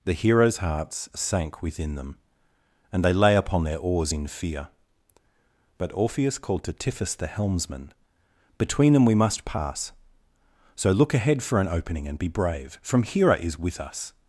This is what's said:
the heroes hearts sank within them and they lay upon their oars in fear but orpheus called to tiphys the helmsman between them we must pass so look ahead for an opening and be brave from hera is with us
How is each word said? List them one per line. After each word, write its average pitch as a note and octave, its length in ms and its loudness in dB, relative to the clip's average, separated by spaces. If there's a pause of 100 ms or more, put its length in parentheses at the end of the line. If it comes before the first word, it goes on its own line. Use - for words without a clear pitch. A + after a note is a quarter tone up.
the F#2 100 -2
heroes A#2 440 4
hearts D#2 580 -4
sank E2 460 -4
within D#2 340 -6
them C#2 220 -12 (760)
and F#2 140 0
they F2+ 80 4
lay G#2 220 6
upon F#2 280 2
their D#2 140 -2
oars E2 360 -2
in D2 160 -4
fear D2 420 -8 (1080)
but F2+ 160 -6
orpheus C3 440 -2
called F#2 260 -4
to - 100 -6
tiphys - 420 -6
the F2 120 -6
helmsman E2 680 -4 (640)
between D3 360 4
them C3+ 120 8
we A2 80 6
must G#2+ 300 2
pass - 480 -6 (840)
so G2 160 2
look B2 220 4
ahead C3+ 300 0
for A2 160 0
an F#2+ 80 0
opening E2 400 -4
and D2 100 -8
be F2+ 120 -4
brave D#2+ 520 -4
from B2 220 2
hera E3+ 340 2
is D#2 220 -6
with F2 200 -4
us - 340 -12 (140)